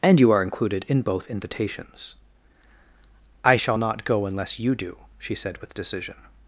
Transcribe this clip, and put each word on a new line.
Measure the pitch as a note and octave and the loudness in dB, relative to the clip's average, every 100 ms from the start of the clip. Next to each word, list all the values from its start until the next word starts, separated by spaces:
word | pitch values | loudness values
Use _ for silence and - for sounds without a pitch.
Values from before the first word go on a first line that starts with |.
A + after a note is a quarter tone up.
And | F#3 F3 | 8 8
you | A#2+ | 8
are | G#2 | 6
included | F#2 - G#2+ G2 - | 2 -2 -2 -2 0
in | C#3 | 0
both | A2 F#2 - | 0 -4 -6
invitations." | G#2+ G2+ - G#2 - - - - - _ _ _ _ _ _ _ _ _ _ _ _ | -10 -10 -4 -4 -6 -10 -6 -6 -6 _ _ _ _ _ _ _ _ _ _ _ _
"I | B2+ | 2
shall | B2+ - A2 | 4 2 0
not | A2+ A2 | -2 -4
go | - A2 G2 | -2 0 0
unless | F#2+ F#2+ - | -4 -6 -4
you | A#2 B2+ | -2 -2
do," | F2 - - - | -6 -12 -20 -18
she | - G#2 | -8 -6
said | G2 F2 | -6 -10
with | - | -14
decision. | - F#2+ F#2+ F2 - - _ | -8 -6 -6 -10 -14 -20 _